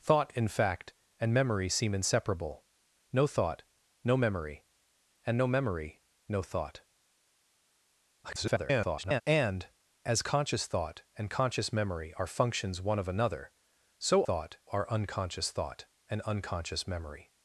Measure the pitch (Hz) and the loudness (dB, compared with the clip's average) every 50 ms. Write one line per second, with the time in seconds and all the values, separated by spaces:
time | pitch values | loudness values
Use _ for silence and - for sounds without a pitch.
0 | - - 156 151 139 - - 123 113 101 - - 113 95 90 - - - _ _ | 6 6 4 4 4 0 0 0 0 0 4 4 2 2 2 -2 -6 -18 _ _
1 | _ _ _ _ 113 113 117 127 135 127 107 98 92 92 - - 117 107 98 98 | _ _ _ _ 0 2 4 4 4 4 2 0 0 0 0 0 0 0 0 0
2 | 95 - - 117 - - 95 80 85 76 69 - _ _ _ _ _ _ _ _ | 0 2 2 2 2 0 -2 -2 -2 -8 -8 -10 _ _ _ _ _ _ _ _
3 | _ _ - 127 143 143 - - 98 85 73 - - _ _ _ _ _ _ _ | _ _ 2 2 2 4 2 2 0 0 -2 -6 -12 _ _ _ _ _ _ _
4 | - 117 127 131 123 110 98 87 78 76 71 - _ _ _ _ _ _ _ _ | 2 2 4 4 4 2 2 -2 -4 -6 -8 -12 _ _ _ _ _ _ _ _
5 | _ _ _ _ _ - 117 120 131 127 127 135 139 110 90 80 78 78 - _ | _ _ _ _ _ -2 2 2 2 2 2 2 2 0 -2 -2 -4 -6 -10 _
6 | _ _ _ _ _ - 104 98 90 - - 90 78 71 - - _ _ _ _ | _ _ _ _ _ -2 -2 -2 -2 -2 -2 -4 -4 -4 -8 -16 _ _ _ _
7 | _ _ _ _ _ _ _ _ _ _ _ _ _ _ _ _ _ _ _ _ | _ _ _ _ _ _ _ _ _ _ _ _ _ _ _ _ _ _ _ _
8 | _ _ _ _ _ - - - - - - 104 80 - 139 120 98 92 78 73 | _ _ _ _ _ -10 -8 -4 0 0 0 0 2 2 2 2 2 0 -2 -2
9 | - - 147 123 _ 151 156 156 131 104 92 92 - - _ _ _ _ _ _ | -2 -2 -2 0 _ 2 4 4 4 2 0 -4 -6 -10 _ _ _ _ _ _
10 | _ 123 117 107 - - - 143 143 - - 110 - - - 95 80 76 - - | _ 0 0 0 2 2 0 0 2 2 -2 -2 -2 -2 -2 -2 -2 -2 -6 -14
11 | - _ _ - 107 101 - - 131 123 - - 107 - - 110 104 98 87 80 | -20 _ _ -8 -6 -4 0 0 0 0 0 -2 -2 0 0 0 0 0 -2 -4
12 | 80 80 - - 92 82 - - 127 120 - - - 98 90 87 92 101 107 104 | -6 -8 -6 -6 -6 -4 0 0 0 0 0 -2 -4 -4 -6 -2 -2 0 0 0
13 | 92 92 90 101 117 113 85 65 67 - _ _ _ _ _ _ _ _ _ _ | 0 -2 0 0 0 0 -2 -6 -10 -16 _ _ _ _ _ _ _ _ _ _
14 | - - 180 196 - - 95 82 78 85 - _ _ - - 101 101 - 113 110 | 0 2 4 4 4 2 0 -2 -2 -8 -14 _ _ -4 -2 -2 -2 0 -2 -2
15 | 104 - - - 95 87 - 92 92 - - - 82 69 - - - _ _ _ | -2 -2 -4 -4 -4 -4 -4 -6 -6 -4 -2 -4 -4 -4 -6 -14 -18 _ _ _
16 | _ _ 110 107 - 110 107 104 - - 95 87 85 - 92 87 - - 90 85 | _ _ -6 -6 -4 -4 -4 -4 -4 -4 -6 -6 -4 -6 -6 -6 -6 -4 -6 -6
17 | 82 76 76 - - _ _ _ | -6 -10 -12 -14 -18 _ _ _